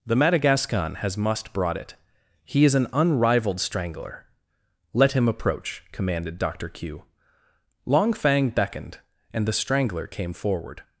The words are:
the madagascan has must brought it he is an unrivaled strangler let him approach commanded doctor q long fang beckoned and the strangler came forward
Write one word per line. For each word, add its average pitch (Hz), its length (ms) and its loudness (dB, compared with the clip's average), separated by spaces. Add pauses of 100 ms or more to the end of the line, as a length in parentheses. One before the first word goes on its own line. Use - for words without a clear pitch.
the 113 100 2
madagascan 135 800 2
has 98 220 -4
must 107 360 -2
brought 85 240 0
it - 180 -12 (480)
he 143 220 4
is 135 100 4
an 131 160 4
unrivaled 117 680 2
strangler 82 640 -6 (680)
let 135 200 4
him 123 140 4
approach - 640 -2
commanded 85 460 -4
doctor 82 320 -4
q 76 360 -10 (800)
long 180 280 2
fang 139 360 2
beckoned - 500 -4 (340)
and 110 140 0
the 107 60 0
strangler 104 540 -2
came 87 260 -6
forward 85 500 -6 (160)